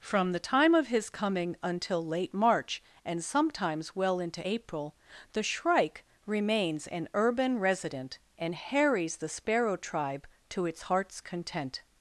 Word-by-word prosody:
From 185 -3 +1
the 175 - -1
time 285 - +6
of 320 -4 +5
his 230 -3 0
coming 180 -5 -2
until 175 0 -2
late 165 +3 -3
March 225 +3 +3 0.2
and 170 0 -3
sometimes 185 - 0
well 190 -1 +1
into 170 -1 -6
April, 165 -9 -4 0.4
the 215 - 0
shrike 340 - +2 0.2
remains 205 -7 +1
an 170 -3 -6
urban 245 +3 +3
resident 165 -9 -1 0.2
and 165 +1 -4
harries 250 - +2
the 155 - -6
sparrow 220 +2 +1
tribe 145 -5 -4 0.2
to 185 -3 -1
its 165 0 -6
heart's 190 +1 -1
content. 170 -6 -6
185 Hz, 145 wpm, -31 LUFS, 165-220 Hz, 0.4 s, time